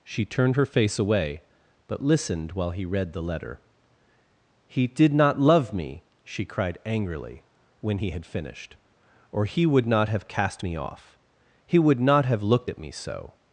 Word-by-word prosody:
She 110 - -4
turned 130 +5 +1
her 140 0 +4
face 115 -4 +1
away, 100 -9 0 0.4
but - - -7
listened 110 - 0
while 90 -2 -3
he 95 +2 -6
read 95 -2 -3
the 80 - -7
letter. 80 -3 -8 1.1
"He 125 -1 0
did 150 +5 +4
not 145 -2 +4
love 140 -5 +5
me," 75 -8 -7 0.2
she - - -7
cried 90 -1 -4
angrily, 105 -9 -5 0.4
when 105 -2 -3
he 100 -3 -4
had 85 -2 -10
finished, - - -10 0.6
"or 105 0 -1
he 170 +11 +1
would 130 -6 +4
not 110 -2 +3
have 110 -3 -3
cast - - -3
me 85 -3 -5
off 80 - -11 0.5
he 175 - +4
would 150 -6 +5
not 140 +3 +5
have 120 -4 0
looked 120 +4 +1
at - - -6
me 75 -4 -13
so. - - -10
110 Hz, 175 wpm, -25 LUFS, 90-135 Hz, 1.1 s, love